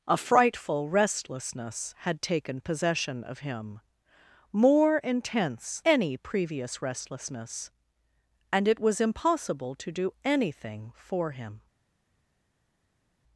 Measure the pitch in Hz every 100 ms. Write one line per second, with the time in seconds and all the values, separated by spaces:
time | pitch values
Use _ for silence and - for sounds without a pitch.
0 | - 165 - 160 240 - - 147 147 190
1 | 208 - - 131 - 131 117 - - -
2 | 175 160 - 165 - 131 - 160 170 160
3 | - 123 - 127 143 120 107 104 _ _
4 | _ _ _ _ _ 202 254 294 311 311
5 | 247 247 - 240 160 113 - - 320 294
6 | 170 127 - 202 165 147 123 - 135 127
7 | - 135 - 123 120 - - _ _ _
8 | _ _ _ _ _ 196 202 220 214 202
9 | 220 - 330 330 - 143 127 139 - 165
10 | 185 _ 254 285 202 - 110 107 110 -
11 | - 185 160 127 113 107 _ _ _ _
12 | _ _ _ _ _ _ _ _ _ _
13 | _ _ _